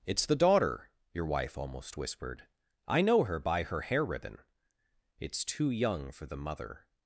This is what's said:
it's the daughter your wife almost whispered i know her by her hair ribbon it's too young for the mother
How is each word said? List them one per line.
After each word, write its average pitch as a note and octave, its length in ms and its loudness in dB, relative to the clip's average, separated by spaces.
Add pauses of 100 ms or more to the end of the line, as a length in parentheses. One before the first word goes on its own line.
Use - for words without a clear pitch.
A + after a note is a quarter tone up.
it's - 200 0
the D3 120 4
daughter D3 560 4 (220)
your E2+ 120 -2
wife C#2 320 -2
almost C2+ 400 -8
whispered B1+ 500 -8 (400)
i D#3 140 2
know G#3 240 6
her F2 140 -2
by E2+ 240 2
her D#2+ 180 -2
hair C#3 240 0
ribbon C2+ 340 -6 (800)
it's - 240 -6
too - 280 -2
young G#2 400 0
for - 180 -12
the C#2+ 100 -8
mother C#2+ 500 -8 (180)